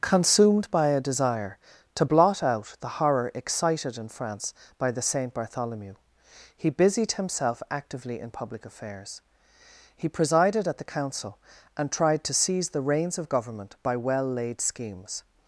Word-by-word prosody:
Consumed 210 +3 +6
by 160 -4 +3
a 145 -1 +3
desire 125 -7 -2 0.3
to - - +2
blot 170 +6 +5
out 115 -5 -2
the 160 - -6
horror 135 -5 +2
excited 145 0 -1
in 110 -1 -10
France 105 -1 -7 0.3
by 130 -1 0
the 125 - -6
Saint 125 -1 0
Bartholomew, 115 -4 -7 0.6
he 160 - 0
busied 195 - +3
himself 180 - -2
actively 135 -4 -8
in 120 0 -12
public 110 0 -11
affairs; 100 -2 -13 0.8
he - - -3
presided 170 +6 +3
at 150 - -4
the - - -12
Council, 135 -9 -5 0.4
and 145 -2 -3
tried 155 -2 +2
to 140 - -3
seize 180 +5 +3
the 150 -4 -3
reins 155 +6 0
of 165 - -6
government 110 -7 -4
by 125 -2 0
well 130 +2 -1
laid 120 -3 -4
schemes. 100 -7 -4
135 Hz, 155 wpm, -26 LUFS, 120-160 Hz, 0.8 s, Consumed